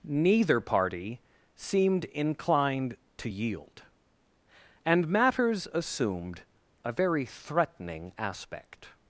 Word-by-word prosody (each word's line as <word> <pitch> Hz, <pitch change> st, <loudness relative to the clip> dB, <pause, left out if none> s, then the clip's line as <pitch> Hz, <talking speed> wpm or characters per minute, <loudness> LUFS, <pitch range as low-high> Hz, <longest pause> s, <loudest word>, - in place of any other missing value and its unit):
Neither 175 Hz, -, +4 dB
party 95 Hz, +3 st, -1 dB, 0.3 s
seemed 190 Hz, -2 st, +2 dB
inclined 140 Hz, -4 st, 0 dB, 0.2 s
to -, -, -6 dB
yield, 110 Hz, 0 st, -6 dB, 1.0 s
and 165 Hz, +1 st, +4 dB
matters 230 Hz, 0 st, +3 dB
assumed 90 Hz, -, -3 dB, 0.4 s
a 120 Hz, -, -3 dB
very 165 Hz, -1 st, +1 dB
threatening 90 Hz, -, -4 dB
aspect. -, -, -9 dB
145 Hz, 85 wpm, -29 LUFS, 105-175 Hz, 1.0 s, Neither